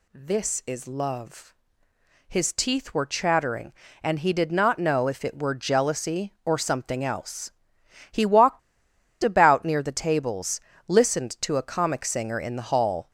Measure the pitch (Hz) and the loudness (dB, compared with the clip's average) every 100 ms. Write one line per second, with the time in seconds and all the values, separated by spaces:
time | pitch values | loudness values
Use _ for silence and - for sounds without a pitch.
0 | _ 139 139 214 208 - - 127 131 135 | _ -20 -4 -2 -2 -6 -6 -8 -8 -4
1 | 139 127 117 - - _ _ _ _ _ | -4 -4 -10 -20 -20 _ _ _ _ _
2 | _ _ _ 190 160 - - 262 - 156 | _ _ _ -4 -2 -2 -2 -4 -4 -4
3 | 139 - 175 165 143 117 117 _ - - | -4 -2 2 2 0 -6 -10 _ -20 -8
4 | 147 160 180 175 160 175 214 233 170 135 | -4 -2 0 0 0 2 2 2 0 2
5 | 131 135 131 143 143 135 - 135 143 151 | 0 -2 -8 -4 -4 -4 0 2 2 -2
6 | - 170 202 _ - 156 - 135 - 127 | -4 -6 -8 _ -4 -2 0 -4 -4 -4
7 | 135 104 - - - _ _ _ _ - | -4 -6 -8 -14 -14 _ _ _ _ -20
8 | - - 214 208 254 - _ _ _ _ | -8 -2 4 6 6 2 _ _ _ _
9 | _ _ 233 185 165 139 160 151 139 131 | _ _ 0 8 8 8 2 -2 -2 -4
10 | 165 156 131 98 90 - _ - - 190 | 0 0 0 -6 -6 -8 _ -20 2 4
11 | 240 170 123 - - 139 - - 170 135 | 4 0 -6 -8 -2 -2 -2 -2 -2 -2
12 | - 123 110 113 117 120 117 131 110 87 | -4 -6 -4 -4 -4 -8 -2 0 0 -2
13 | - | -8